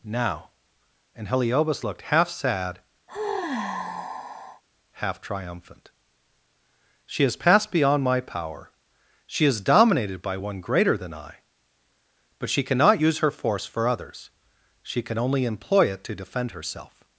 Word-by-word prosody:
Now" 120 +2 -3 0.6
and 105 - -11
Heliobas 130 +4 +1
looked - - -6
half - - +3
sad, 90 -1 -3 2.1
half - - -5
triumphant 90 -3 -10 1.2
"she - - 0
has 130 -4 +2
passed 210 +5 +5
beyond 145 -4 +3
my 130 0 +2
power; 85 -10 -9 0.5
she 155 - +1
is 135 -6 +3
dominated 115 - +4
by 95 0 -4
one 100 0 -7
greater 90 - +2
than 90 -3 -10
I. 75 -1 -14 1.0
But - - -5
she - - +2
cannot 140 - +4
use 155 0 +3
her 155 - +3
force 110 -8 -3
for 115 +1 -1
others; 125 - -5 0.5
she 120 -2 -4
can 115 -1 -4
only 130 +1 +1
employ 115 - +2
it 95 - -14
to - - -6
defend 120 +6 -6
herself. - - -10
120 Hz, 135 wpm, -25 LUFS, 95-140 Hz, 2.1 s, passed